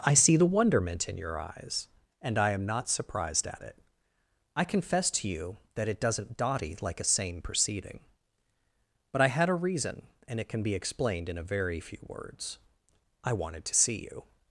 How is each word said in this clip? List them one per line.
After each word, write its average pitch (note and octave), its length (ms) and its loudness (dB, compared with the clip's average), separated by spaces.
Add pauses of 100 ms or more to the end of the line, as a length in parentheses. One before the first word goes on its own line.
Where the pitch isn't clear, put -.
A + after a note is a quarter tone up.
"I D3 120 6
see D#3+ 200 10
the F3 120 8
wonderment C3 600 2
in F#2+ 100 -6
your E2 220 -4
eyes, - 480 -8 (340)
and A2+ 180 0
I G#2 120 4
am G2 140 -2
not A2+ 240 -2
surprised - 560 -2
at - 160 -10
it. - 160 -14 (760)
I D3+ 100 0
confess F3+ 460 0
to - 160 -2
you F2 300 -6 (180)
that A2 120 -2
it G#2+ 120 -4
doesn't A2+ 380 -2
dotty A#2+ 440 -2
like F#2 180 -4
a - 60 -6
sane F2 360 0
proceeding. - 580 -2 (1120)
But C3+ 100 2
I C3 60 8
had D3 200 2
a F#3 60 2
reason, F3 540 -2 (200)
and A#2 120 -4
it G#2+ 100 -6
can A2 140 -2
be G#2 100 0
explained F#2 560 -2
in E2+ 80 -6
a E2+ 60 -6
very F2+ 360 -2
few - 220 -12
words. - 560 -12 (680)
I B2 100 0
wanted E2 320 -4
to - 100 -2
see - 260 4
you." - 240 -12 (240)